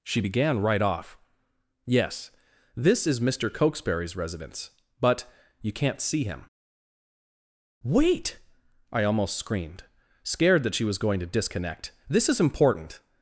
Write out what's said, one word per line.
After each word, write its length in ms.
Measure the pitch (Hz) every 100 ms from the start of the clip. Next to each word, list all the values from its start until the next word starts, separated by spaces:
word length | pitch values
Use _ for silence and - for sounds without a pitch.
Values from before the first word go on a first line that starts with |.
She 180 | - 120
began 420 | 101 113 151 117
right 200 | 107 104
off: 360 | 101 85 - - _ _ _ _ _ _
"Yes, 460 | - 123 87 - - _ _ _ _
this 300 | - 147 220
is 140 | 160 123
Mister 300 | 123 - 110
Cokesbury's 680 | - 156 - - 85 85
residence, 560 | 90 82 82 67 - - _ _ _
but 240 | 123 123 - _ _ _
you 120 | 110
can't 280 | - 139 -
see 220 | - 156
him." 240 | 107 71 - _ _ _ _ _ _ _ _ _ _ _ _ _
"Wait," 560 | 117 202 330 349 - - - _ _ _ _
I 100 | 120
almost 340 | 104 107 98 -
screamed, 460 | - 104 80 90 - _ _ _
scared 400 | - - 170 175
that 120 | 117
she 100 | -
was 120 | 110 98
going 220 | 107 98
to 160 | 85
disconnect, 560 | 113 - 95 87 78 - _ -
"this 220 | 180 226
is 100 | 269
important. 600 | 156 - 143 92 78 - _ _